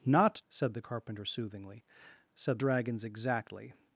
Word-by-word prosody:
'Not,' 180 +11 +7
said 130 -7 -1
the 120 - -6
carpenter 110 -3 -7
soothingly; 105 -1 -6 0.5
'said - - -1
dragons 125 -4 +1
exactly. 115 +1 -3
115 Hz, 120 wpm, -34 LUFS, 110-130 Hz, 0.5 s, Not